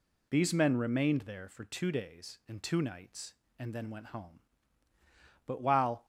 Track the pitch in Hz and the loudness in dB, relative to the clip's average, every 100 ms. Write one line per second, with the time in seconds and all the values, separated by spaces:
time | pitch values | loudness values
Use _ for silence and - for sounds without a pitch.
0 | _ _ _ 143 175 165 151 123 117 123 | _ _ _ 2 4 4 4 4 2 2
1 | 147 147 101 98 95 - 113 - 180 139 | 2 2 -2 -12 -14 -14 -12 -4 0 -2
2 | 90 85 - - - 110 - 170 135 90 | -4 -14 -16 -18 -14 -12 -2 0 0 -6
3 | 95 - - _ _ - 123 117 110 107 | -14 -14 -14 _ _ -10 -8 -6 -8 -10
4 | 113 117 87 82 _ _ _ _ _ _ | -10 -12 -12 -20 _ _ _ _ _ _
5 | _ _ - _ - 131 127 139 127 117 | _ _ -20 _ -6 -2 4 6 4 0